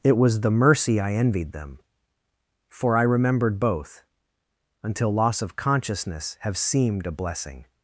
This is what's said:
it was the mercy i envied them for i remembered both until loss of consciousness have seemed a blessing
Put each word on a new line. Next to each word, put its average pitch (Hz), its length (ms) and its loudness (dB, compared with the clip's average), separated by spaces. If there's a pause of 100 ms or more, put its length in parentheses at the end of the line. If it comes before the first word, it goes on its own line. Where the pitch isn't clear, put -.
it 131 140 6
was 113 240 4
the 107 100 2
mercy 117 480 4
i 101 140 -2
envied 101 380 0
them 71 280 -12 (880)
for 117 280 0
i 117 60 4
remembered 120 560 2
both 98 440 -2 (800)
until 107 320 -2
loss 110 280 0
of 95 140 -8
consciousness 104 880 -4
have 101 160 -4
seemed 107 480 0
a 85 60 -4
blessing 76 540 -8 (180)